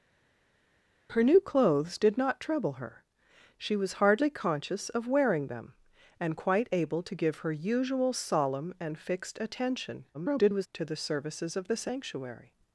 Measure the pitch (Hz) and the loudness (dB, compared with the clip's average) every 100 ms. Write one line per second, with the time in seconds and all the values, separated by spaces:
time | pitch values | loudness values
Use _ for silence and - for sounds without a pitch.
0 | _ _ _ _ _ _ _ _ _ _ | _ _ _ _ _ _ _ _ _ _
1 | _ 233 233 370 - 269 220 143 165 - | _ 2 8 6 6 4 6 4 0 2
2 | 214 208 269 - - 311 175 127 117 - | 2 4 -2 -2 -4 -2 -2 -4 -12 -14
3 | _ _ _ _ - _ - 208 190 - | _ _ _ _ -20 _ -4 -2 -2 4
4 | 202 214 294 - 190 147 - 196 - 240 | 6 6 2 0 -2 -2 -2 -8 -4 -4
5 | 233 277 262 160 135 120 - _ _ _ | 0 2 4 2 -2 -8 -12 _ _ _
6 | _ _ 170 156 - 190 240 180 151 160 | _ _ -4 -2 0 0 2 0 0 -2
7 | 175 180 160 151 165 156 175 240 254 262 | -6 -2 -2 0 -6 -4 -2 -2 0 0
8 | 254 240 - 165 139 135 165 - 165 160 | 0 -2 -2 0 0 -2 -8 -8 -8 -8
9 | - 185 - - 220 - 254 254 - 127 | -6 -6 -6 -10 -10 -4 -4 -4 -6 -12
10 | - 143 175 285 202 196 190 - 156 156 | -12 -8 -4 2 2 2 -6 -8 -8 -6
11 | - 151 151 - 170 190 185 226 - 262 | -4 -4 -6 -8 -6 -6 -4 -6 -4 -8
12 | - 143 127 113 120 _ _ | -8 -10 -10 -12 -18 _ _